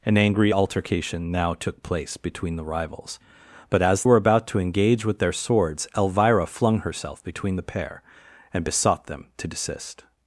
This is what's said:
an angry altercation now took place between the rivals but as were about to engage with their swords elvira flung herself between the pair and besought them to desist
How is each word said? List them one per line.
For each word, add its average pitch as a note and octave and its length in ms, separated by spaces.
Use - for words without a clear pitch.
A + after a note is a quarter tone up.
an G#2+ 140
angry G#2 360
altercation F2 800
now F2 220
took - 280
place - 360
between E2+ 380
the D#2+ 80
rivals D#2+ 560
but F#2 120
as F#2 220
were B2 120
about A2 320
to - 100
engage G2+ 460
with G#2+ 140
their F2+ 140
swords E2+ 640
elvira G2+ 500
flung A2 340
herself - 440
between F#2 320
the F2 60
pair - 400
and F2 120
besought E2+ 420
them - 220
to - 100
desist - 560